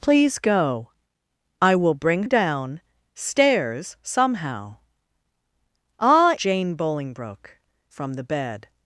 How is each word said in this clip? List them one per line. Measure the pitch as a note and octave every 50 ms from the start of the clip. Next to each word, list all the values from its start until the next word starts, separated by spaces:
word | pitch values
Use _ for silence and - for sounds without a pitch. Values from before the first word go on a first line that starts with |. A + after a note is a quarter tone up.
Please | - D4 D4 C#4+ C#4+ C#4+ - -
go; | - A3 G#3 F#3+ D#3+ C#3 B2+ A2+ A#2 _ _ _ _ _ _ _ _ _ _ _ _ _ _ _
I | F3+ F#3 F#3+
will | F3+ F3 E3+ D3
bring | C#3 - E3 E3+ F3+
down | G#3 B3 C4 A#3 G3 E3 D3 C#3 C3 C3 C#3+ E3 _ _ _ _ _ _ _
stairs | - - - - C#4 C#4 C#4+ C4 G3 C#3 A#2 A2+ C3 F3 - - _
somehow." | _ - - B3 B3+ C4 B3 G3 D#3+ C#3 B2 G#2 G2+ G#2 G#2+ _ _ _ _ _ _ _ _ _ _ _ _ _ _ _ _ _ _ _ _ _ _ _ _ -
"Ah! | A3 B3 D4 D#4+ E4+ F4 D#4+
Jane | - - G3 F#3+ F#3+ F#3 F3+ E3+
Bolingbroke," | D3 E3 D#3 D3+ D3 C#3+ C3 B2 C3 A#2+ A2 G2 _ - - - _ _ _ _ _ _
from | _ _ - C#3+ C3+ C3
the | C3 B2+
bed. | - D#3 C#3+ C3+ B2 A2 G#2 - _ _ _ _